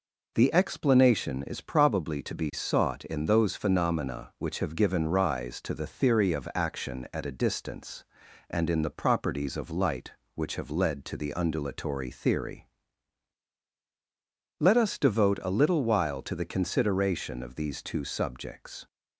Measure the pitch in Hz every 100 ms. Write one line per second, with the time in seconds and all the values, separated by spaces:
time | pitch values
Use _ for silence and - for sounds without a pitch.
0 | _ _ _ - 131 170 190 - 143 127
1 | 127 110 - 65 - - - 156 147 104
2 | 80 73 - 80 78 - - 139 78 62
3 | - 76 80 113 104 - 101 92 85 80
4 | 67 58 57 _ 82 - 85 82 101 87
5 | 80 92 90 64 62 - - 71 76 -
6 | 131 113 98 76 64 90 82 - - 64
7 | 64 80 71 64 117 - - 52 - -
8 | _ _ - - _ 87 82 82 78 -
9 | - 117 92 71 71 78 69 85 92 67
10 | - - _ - 78 - 73 78 90 71
11 | - 67 73 - 85 76 71 62 78 69
12 | 64 - 139 85 58 50 _ _ _ _
13 | _ _ _ _ _ _ _ _ _ _
14 | _ _ _ _ _ _ 156 226 220 -
15 | 135 104 101 101 92 98 151 170 113 104
16 | 80 67 - 82 85 95 90 - 107 95
17 | 98 87 - 62 62 65 76 67 - 78
18 | 71 - 78 62 60 - - - - _
19 | _